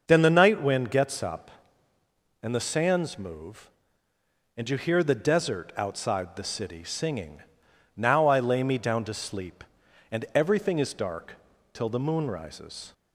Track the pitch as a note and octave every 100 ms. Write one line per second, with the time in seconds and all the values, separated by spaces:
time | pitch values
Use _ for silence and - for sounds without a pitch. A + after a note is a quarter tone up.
0 | - D#3+ D#3+ E3+ G3 A3 C#3 C3 A#2+ C3+
1 | C3+ - F#2+ D#2+ - - _ _ _ _
2 | _ _ _ _ A2+ A#2+ - D#3 E3+ F3+
3 | D#3+ - F#2+ D#2+ E2 A2+ - _ _ _
4 | _ _ _ _ _ - A#2+ C3+ - F3
5 | D#3 B2 C#3+ E3 - G2 - - G2+ -
6 | - G2 F2+ F2 G2 - F#2+ E2 E2 -
7 | D#3+ C3 D#2 D2 - _ _ _ _ -
8 | A#2 D3 D3+ C3+ B2 B2+ C3 C3 A#2+ A2+
9 | A2 G#2 - G2 F2+ _ - _ _ _
10 | _ A2+ A2+ C#3+ D#3 G#3 G#3 E3 C3+ -
11 | G2 E2 - - _ _ _ - A2+ B2
12 | C#3+ D#3+ C#3+ F2 D#2 - D#2+ - - _
13 | _